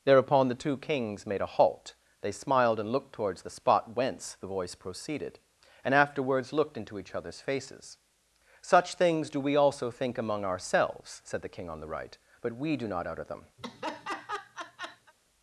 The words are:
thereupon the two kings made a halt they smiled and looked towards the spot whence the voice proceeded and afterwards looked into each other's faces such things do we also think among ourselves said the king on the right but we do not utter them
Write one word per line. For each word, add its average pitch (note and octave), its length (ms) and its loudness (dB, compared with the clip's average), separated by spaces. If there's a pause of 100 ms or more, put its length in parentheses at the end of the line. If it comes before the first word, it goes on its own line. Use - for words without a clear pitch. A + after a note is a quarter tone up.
thereupon C3+ 440 6
the B2 80 0
two C#3 220 -4
kings A2+ 500 -4
made G2 140 -2
a F2+ 100 -4
halt - 420 2 (280)
they G#2 100 -4
smiled A#2+ 480 2
and G#2+ 120 -4
looked C3+ 220 -4
towards G2 300 -4
the F2+ 100 -12
spot A2 420 2
whence B2 460 -4
the G2+ 60 -10
voice F#2+ 260 -4
proceeded F#2 640 -10 (460)
and B2+ 100 0
afterwards C3+ 580 2
looked D3+ 240 0
into G#2+ 220 -10
each F#2+ 160 -12
other's F2 260 -8
faces - 600 -8 (640)
such F3+ 320 4
things D#3+ 340 2
do C#3+ 100 -2
we C#3+ 160 0
also C#3 360 4
think B2 260 -4
among G#2+ 260 -2
ourselves - 800 -2
said - 200 -8
the - 100 -12
king F2+ 160 -10
on D#2 120 -10
the D#2 60 -12
right C#2+ 300 -10 (240)
but A#2 140 -6
we C#3+ 220 -2
do A#2 100 -6
not F2 180 -4
utter D#2+ 180 -8
them - 220 -12 (2000)